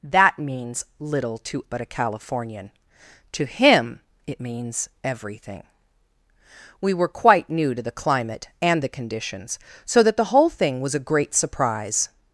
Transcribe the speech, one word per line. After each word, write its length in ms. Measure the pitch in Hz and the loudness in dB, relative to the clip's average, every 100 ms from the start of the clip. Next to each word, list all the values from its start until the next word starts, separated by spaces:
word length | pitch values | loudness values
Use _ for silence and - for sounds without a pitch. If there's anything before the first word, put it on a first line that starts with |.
That 360 | 147 185 196 - | 2 6 6 4
means 460 | 147 127 120 117 - _ | -8 -6 -8 -10 -12 _
little 380 | 151 147 123 113 | -4 -2 -2 -6
to 240 | - 135 | -6 -8
but 160 | - 120 | -6 -8
a 60 | 117 | -8
Californian. 840 | - 117 104 - 127 117 107 95 _ _ _ - - _ | -2 -2 -4 -6 -6 -6 -12 -16 _ _ _ -20 -20 _
To 120 | - | -6
him 560 | 143 - 277 190 117 - _ _ | -6 4 6 6 2 -10 _ _
it 180 | - 139 | -14 -10
means 480 | 123 117 120 117 - _ | -10 -8 -8 -8 -10 _
everything. 640 | 135 120 104 104 - 98 - _ _ _ _ _ _ _ _ - - _ | -8 -6 -10 -12 -14 -14 -16 _ _ _ _ _ _ _ _ -20 -20 _
We 120 | 196 | -2
were 160 | 180 175 | 0 -2
quite 400 | - 233 190 - | 4 6 6 4
new 260 | 160 147 | 0 0
to 80 | 120 | 0
the 80 | 113 | -6
climate 580 | - - 131 113 117 - _ | -4 0 0 -2 -10 -14 _
and 220 | 175 170 | 0 0
the 60 | 135 | -2
conditions, 720 | - 113 110 - 95 92 - - - | -6 -8 -8 -8 -12 -12 -14 -14 -20
so 180 | - 240 | 2 4
that 140 | 220 214 | 4 2
the 80 | |
whole 260 | 202 254 330 | 4 4 4
thing 300 | - 165 127 | 2 -2 0
was 140 | 135 | -2
a 40 | 147 | -4
great 360 | 127 151 147 | 0 0 2
surprise. 760 | - 151 - 127 107 107 - - _ _ | -2 -4 0 -2 0 -4 -4 -6 _ _